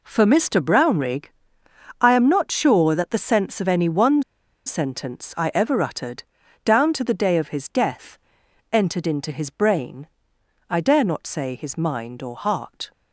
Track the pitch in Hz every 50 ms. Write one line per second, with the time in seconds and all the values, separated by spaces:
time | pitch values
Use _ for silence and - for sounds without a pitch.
0 | _ - - - 214 202 254 330 - - - 180 135 139 180 247 320 339 226 151
1 | 135 123 123 143 - - _ _ _ _ _ _ _ _ _ _ - - - _
2 | - 240 247 247 240 269 349 403 311 - - - - 302 233 180 160 156 156 160
3 | 175 _ - - - - 233 214 196 - - - 190 185 180 175 175 170 160 180
4 | 226 269 294 294 269 _ _ _ _ _ _ _ _ - - - 147 135 127 -
5 | - 127 123 - - - - - 165 160 - 175 214 233 285 214 151 - - -
6 | 135 120 123 - - _ _ _ _ _ _ _ _ - 220 240 285 320 311 -
7 | 247 - 220 175 202 190 175 165 151 - - 143 - - _ 254 233 151 117 -
8 | - - - _ _ _ _ _ _ _ _ _ _ _ - 226 202 165 - 180
9 | 151 170 151 143 - 156 131 135 151 135 _ - 208 214 196 156 123 - - 131
10 | 151 _ _ _ _ _ _ _ _ _ _ _ _ _ 175 175 165 269 294 302
11 | 247 185 156 - - - - 160 139 131 127 - - 139 - - 165 160 139 117
12 | 113 120 123 120 139 123 120 - - 208 196 135 113 - _ _ - - _ _
13 | _ _